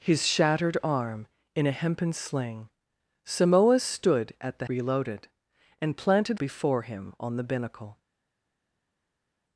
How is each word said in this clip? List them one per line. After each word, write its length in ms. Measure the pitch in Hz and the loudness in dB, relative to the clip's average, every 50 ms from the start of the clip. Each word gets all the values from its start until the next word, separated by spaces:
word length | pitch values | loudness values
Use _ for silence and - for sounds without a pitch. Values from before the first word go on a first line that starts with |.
| - | 2
His 220 | - 165 143 - | 2 2 2 2
shattered 540 | - - - 165 151 156 160 175 170 170 - - | 0 2 4 4 4 2 2 0 -2 -2 -2 -2
arm 440 | 160 147 131 120 113 110 107 107 _ _ _ _ _ _ | 0 0 0 -2 -4 -8 -10 -12 _ _ _ _ _ _
in 140 | 156 143 | 0 0
a 40 | 143 | 0
hempen 400 | 135 - 170 170 170 - 180 165 | 0 0 -2 -2 -2 0 -2 -4
sling, 580 | 156 - - - - 139 127 117 113 110 110 - _ _ _ _ _ _ _ _ _ _ _ | -4 -6 -8 -6 -4 -4 -4 -4 -8 -10 -14 -16 _ _ _ _ _ _ _ _ _ _ _
Samoa 560 | - - - 180 175 175 185 208 233 254 254 | -10 0 2 4 6 6 6 8 6 6 4
stood 540 | - - - - - 190 151 120 110 - - _ | 2 -2 -8 0 2 2 2 2 0 -4 -10 _
at 160 | - 131 - | -10 -10 -8
the 80 | _ 123 | _ -6
reloaded, 640 | 123 127 127 120 127 131 135 135 120 107 101 - _ _ _ _ _ _ _ _ _ _ _ | -4 -4 -2 0 0 0 0 -2 -4 -8 -10 -12 _ _ _ _ _ _ _ _ _ _ _
and 160 | 156 156 147 | -4 -4 -4
planted 440 | - - 196 190 208 214 - 233 | 0 2 4 4 4 4 0 -2
before 480 | - 143 135 - - - 147 131 123 | -2 -2 -6 -4 -2 0 0 0 0
him 320 | 110 117 113 98 98 90 - _ | -2 -6 -10 -10 -10 -14 -12 _
on 180 | 113 120 120 | -8 -6 -4
the 80 | 123 123 | -4 -4
binnacle. 520 | 120 135 127 120 117 - - 110 104 107 _ _ _ _ _ _ _ _ _ _ _ _ _ _ _ _ _ _ _ _ _ _ _ _ _ _ _ _ _ _ _ _ | -4 -4 -4 -4 -6 -10 -14 -16 -16 -16 _ _ _ _ _ _ _ _ _ _ _ _ _ _ _ _ _ _ _ _ _ _ _ _ _ _ _ _ _ _ _ _